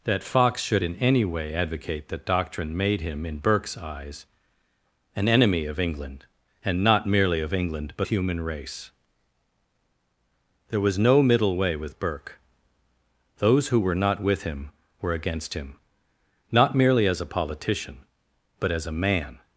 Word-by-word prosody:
That 100 -4 -1
Fox 125 -1 +3
should 100 -4 +1
in 85 0 -3
any 125 0 +3
way 80 -3 -5
advocate 80 -3 -4
that - - -9
doctrine 80 -1 -2
made 100 0 0
him 80 -1 -6
in 75 -2 -7
Burke's 105 +6 +1
eyes 75 -2 -11 0.9
an 100 +2 -1
enemy 110 -10 +5
of 75 +3 -7
England, 70 -5 -5 0.4
and 90 +2 -1
not 110 -1 +5
merely 95 -5 +2
of 80 - -6
England 80 -6 -3
but - - -2
human 90 -5 -1
race. 80 -4 -8 1.8
There 105 -2 -1
was 100 -1 +1
no 130 +6 +6
middle 110 -7 +3
way 90 -3 0
with 75 -1 -10
Burke. - - -6 1.0
Those 130 +7 +4
who 120 -3 +4
were 95 -4 0
not 100 +2 0
with 100 0 0
him 70 -2 -7 0.3
were 85 - -2
against 80 -2 -5
him, 70 -1 -10 0.7
not - - +5
merely 130 -5 +5
as 90 -2 0
a - - -8
politician, - - -4 0.6
but 95 - -1
as 80 -1 -2
a 85 - -7
man. 85 -2 -1
90 Hz, 155 wpm, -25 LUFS, 80-105 Hz, 1.8 s, no